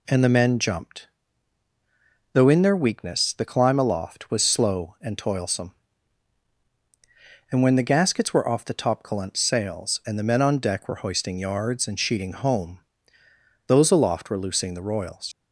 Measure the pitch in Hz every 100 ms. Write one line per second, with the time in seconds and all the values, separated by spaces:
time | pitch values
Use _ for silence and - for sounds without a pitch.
0 | - 131 127 123 123 120 113 85 - -
1 | - _ _ _ _ _ _ _ _ _
2 | _ _ _ 135 131 160 196 196 127 104
3 | 87 - - - 113 127 127 135 127 82
4 | 85 - - 113 - - 110 92 85 _
5 | 123 101 110 95 87 - 90 _ _ _
6 | _ _ _ _ _ _ _ _ _ _
7 | _ _ - - _ 131 131 131 123 143
8 | 185 - 226 151 - 117 - - 123 110
9 | - 104 95 - - 123 98 85 - -
10 | - 107 107 120 139 143 117 98 - -
11 | 104 90 - 92 95 101 113 123 - 98
12 | - 110 95 87 135 117 85 92 _ _
13 | _ _ _ _ _ _ - 131 165 180
14 | 104 85 - 101 95 - 92 87 98 107
15 | 87 - - - _